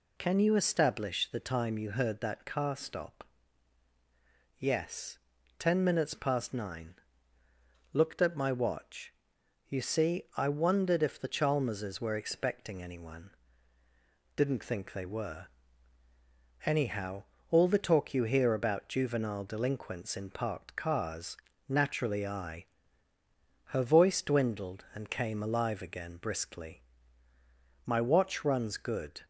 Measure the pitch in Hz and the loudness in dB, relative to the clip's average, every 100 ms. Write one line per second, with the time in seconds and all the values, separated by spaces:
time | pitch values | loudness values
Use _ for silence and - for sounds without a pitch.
0 | _ _ 175 196 214 214 - - 143 104 | _ _ 2 4 6 4 2 4 4 2
1 | 104 - - 117 - 127 117 107 107 107 | -6 -4 -4 -4 0 0 0 -2 -2 0
2 | 120 101 110 - - - 143 135 - 90 | 0 0 -4 -6 -6 -4 -2 -4 -8 -10
3 | 76 _ - _ _ _ _ _ _ _ | -10 _ -20 _ _ _ _ _ _ _
4 | _ _ _ _ _ _ 135 113 - - | _ _ _ _ _ _ 0 0 -2 -12
5 | - - _ _ _ _ 170 185 185 170 | -14 -16 _ _ _ _ 2 4 4 2
6 | 147 - 139 123 - 127 101 82 82 - | 0 -2 0 0 -2 -6 -6 -8 -12 -18
7 | _ _ _ _ _ _ _ _ _ 143 | _ _ _ _ _ _ _ _ _ 2
8 | 160 - 175 160 135 123 117 - - - | 2 4 0 2 0 2 0 0 -10 -16
9 | - _ _ _ _ _ _ 135 - - | -16 _ _ _ _ _ _ -6 -2 2
10 | 160 175 - - 139 147 170 196 185 170 | 2 0 -4 -2 -2 2 2 2 2 2
11 | 151 - - - 143 143 127 101 101 92 | 2 0 -8 0 2 2 0 -2 -6 -4
12 | 113 107 - - 127 - - 92 87 87 | -2 -2 -4 -4 -4 -4 -10 -10 -10 -10
13 | 82 82 98 _ _ _ _ _ _ _ | -12 -12 -16 _ _ _ _ _ _ _
14 | _ _ _ - 143 127 - 107 92 98 | _ _ _ -2 0 0 -2 -6 -4 -8
15 | 92 110 98 80 87 _ _ _ _ _ | -6 -6 -6 -8 -14 _ _ _ _ _
16 | _ _ _ _ _ _ - 156 120 104 | _ _ _ _ _ _ -2 0 0 -4
17 | 92 98 - _ _ 165 180 196 - 156 | -6 -8 -14 _ _ 4 6 2 4 2
18 | - 135 113 135 123 110 110 101 - 131 | 4 -2 2 4 4 2 0 -2 -2 -2
19 | 127 117 110 101 98 110 123 135 - 90 | 0 0 -2 -4 -4 -2 -2 -2 -6 -8
20 | - - 98 - 117 90 - - 160 143 | -6 -8 -8 -4 -4 -4 -10 -6 -2 -2
21 | 82 82 - - _ _ - 139 143 - | -2 -6 -10 -16 _ _ -2 0 0 -2
22 | 117 104 101 101 87 82 - _ _ _ | -2 -2 -4 -6 -6 -10 -16 _ _ _
23 | _ _ _ _ _ _ - 135 123 160 | _ _ _ _ _ _ -4 -2 6 8
24 | 185 - - 143 127 104 92 95 - 107 | 8 4 2 4 4 0 -6 -8 -12 -12
25 | 107 - 117 107 107 117 117 104 87 90 | -8 -2 -2 -2 0 0 0 -2 -8 -10
26 | 85 85 110 98 - - 80 82 _ _ | -10 -6 -4 -4 -6 -8 -12 -14 _ _
27 | _ _ _ _ _ _ _ _ - 117 | _ _ _ _ _ _ _ _ 0 2
28 | 117 170 185 - 147 131 110 - - 107 | 6 4 4 -2 0 0 0 -6 -4 -4
29 | 76 - | -6 -12